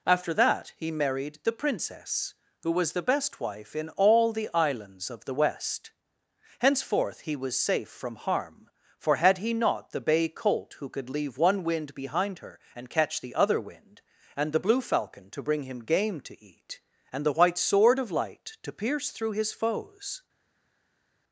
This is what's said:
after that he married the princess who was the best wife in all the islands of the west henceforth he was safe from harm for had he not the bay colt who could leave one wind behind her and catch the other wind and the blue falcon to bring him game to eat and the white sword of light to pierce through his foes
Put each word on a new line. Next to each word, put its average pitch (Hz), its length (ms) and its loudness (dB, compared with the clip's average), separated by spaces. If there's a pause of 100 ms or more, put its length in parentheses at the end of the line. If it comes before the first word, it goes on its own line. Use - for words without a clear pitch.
after 180 280 2
that 180 440 2
he 160 140 -4
married 143 520 -2
the 226 80 2
princess - 800 -6 (300)
who 165 80 0
was 175 220 0
the 175 100 -2
best 269 360 0
wife 107 360 -6
in 156 140 -4
all 226 440 4
the 220 200 -4
islands 117 560 -2
of 117 160 -10
the 135 80 -2
west - 580 -2 (680)
henceforth 196 640 2
he 156 140 -4
was 131 220 -4
safe 147 320 -2
from 120 260 -8
harm 101 540 -4 (300)
for 147 180 4
had 170 220 6
he 226 140 -2
not 214 380 0
the 139 100 -2
bay 165 260 4
colt 160 520 -2
who 135 100 -6
could 127 200 -6
leave 143 280 -4
one 180 260 4
wind 160 320 -2
behind 160 440 -4
her 92 200 -14 (160)
and 123 140 -12
catch - 320 2
the 123 140 -10
other 170 260 4
wind 95 400 -16 (340)
and 147 180 -2
the - 60 4
blue 240 220 4
falcon 107 500 -4
to 139 120 -8
bring 147 200 0
him 127 220 -10
game 175 360 0
to - 240 -18
eat - 360 -20 (300)
and 143 140 -4
the 147 80 2
white 170 240 4
sword 226 420 4
of 233 120 -4
light 117 520 -4
to 139 100 -8
pierce - 380 -4
through 220 220 -4
his 214 200 -4
foes - 720 -6 (1080)